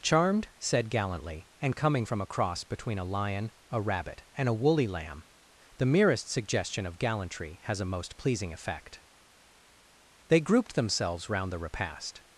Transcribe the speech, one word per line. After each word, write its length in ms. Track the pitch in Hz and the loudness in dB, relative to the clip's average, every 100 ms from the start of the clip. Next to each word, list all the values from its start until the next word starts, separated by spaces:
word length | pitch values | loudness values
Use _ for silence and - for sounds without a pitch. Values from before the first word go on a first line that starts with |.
"Charmed," 480 | - 160 180 208 - - | 6 6 6 2 -2 -8
said 300 | - 127 113 | 0 0 2
gallantly, 580 | 117 98 87 78 78 - - | 0 0 -4 -6 -10 -14 -4
and 140 | 139 | -4
coming 300 | 127 151 143 | 2 2 2
from 180 | 110 110 | 0 -2
a 60 | 95 | -2
cross 360 | - 98 87 | 0 0 0
between 360 | - - - 101 | -6 -8 -4 -4
a 60 | |
lion, 460 | 90 98 101 98 110 - - | -2 -2 -2 -2 -6 -10 -6
a 100 | 117 | -4
rabbit, 420 | 104 92 - - - - | 0 -2 -4 -14 -14 -2
and 120 | 127 | 0
a 40 | |
woolly 340 | 113 139 160 117 | 4 4 4 2
lamb 380 | 87 78 73 - - - - - - | -2 -8 -14 -18 -20 -20 -20 -20 0
the 60 | |
merest 440 | 131 165 208 117 - | 4 6 4 2 -2
suggestion 560 | - 107 110 87 - | -6 0 -2 -2 -4
of 140 | 92 85 | -6 -2
gallantry 640 | 120 110 90 - 80 85 | -2 -2 -4 -8 -10 -10
has 160 | - 101 | -6 -2
a 60 | |
most 320 | 92 92 - - | -2 -4 -6 -4
pleasing 360 | 139 113 92 | -2 0 -4
effect. 460 | 80 - 78 - - - - - - - - - - _ - - - - | -8 -8 -8 -12 -20 -20 -20 -20 -20 -20 -20 -20 -20 _ -20 -20 -20 4
They 140 | 165 | 4
grouped 340 | 156 233 220 | 6 4 4
themselves 540 | - 110 - 92 87 - | -2 0 0 0 -2 -2
round 240 | 101 92 | -2 -2
the 60 | 87 | -4
repast. 600 | 82 - 87 76 - - - | -6 -4 -6 -6 -12 -14 -20